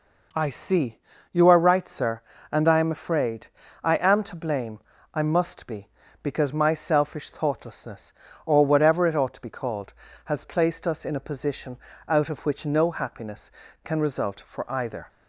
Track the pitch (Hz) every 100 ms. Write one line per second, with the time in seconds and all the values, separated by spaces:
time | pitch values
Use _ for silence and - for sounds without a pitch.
0 | _ _ _ 160 151 - - 185 127 -
1 | _ - _ 175 175 175 175 185 - -
2 | 120 113 _ - - 151 156 160 160 156
3 | - 160 123 113 - _ - - 165 165
4 | 185 208 196 165 160 143 117 107 _ _
5 | _ 160 151 165 175 - - 107 - _
6 | _ _ 143 147 143 151 151 160 - 151
7 | 143 156 - - 151 135 113 - 120 101
8 | - _ - - - 147 143 143 151 165
9 | 175 156 131 - 113 - 127 104 98 _
10 | - - - 151 - 180 165 165 175 160
11 | 135 147 - 143 147 - 131 123 - -
12 | - 156 147 151 151 139 151 151 170 156
13 | 135 - 107 104 - - - _ - 156
14 | 151 135 107 - - - - 131 120 104
15 | 78 _